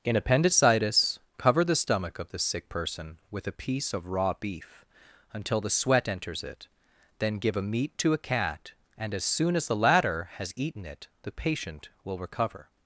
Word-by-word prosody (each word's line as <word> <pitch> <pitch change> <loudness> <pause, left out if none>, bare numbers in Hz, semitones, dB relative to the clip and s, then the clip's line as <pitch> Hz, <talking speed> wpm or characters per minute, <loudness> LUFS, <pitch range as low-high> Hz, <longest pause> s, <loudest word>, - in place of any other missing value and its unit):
"In 120 -1 +1
appendicitis, 120 - +5 0.2
cover 140 +7 +5
the 175 -1 +1
stomach 95 - 0
of - - -9
the - - -10
sick - - -2
person 80 +1 -6
with - - -9
a - - -4
piece 135 +2 -4
of 90 -3 -6
raw 95 0 0
beef, 100 -6 -10 0.5
until 110 +1 -2
the 105 0 -5
sweat 130 +1 +3
enters 95 -3 -5
it. - - -13 0.5
Then 105 -1 -1
give 110 +1 -1
a 100 - -1
meat 115 +8 -3
to 160 -2 +3
a 155 - +1
cat, - - -3 0.2
and 110 -1 -6
as 95 -3 -3
soon 170 +2 +2
as 160 -3 0
the 115 - 0
latter 110 - +4
has 100 -1 -8
eaten 130 - -6
it, 75 -2 -14 0.2
the - - -8
patient 115 - -5
will 95 -1 -7
recover." 90 - -5
110 Hz, 185 wpm, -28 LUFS, 95-135 Hz, 0.5 s, appendicitis